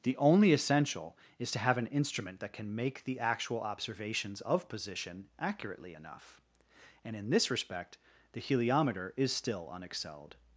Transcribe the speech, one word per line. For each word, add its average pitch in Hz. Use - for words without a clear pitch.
The 127
only 170
essential 139
is 120
to -
have 123
an 120
instrument 107
that 101
can 107
make 127
the 127
actual 117
observations 104
of 170
position 95
accurately 107
enough; 78
and 113
in 104
this 190
respect -
the 113
heliometer 120
is 131
still 90
unexcelled. 78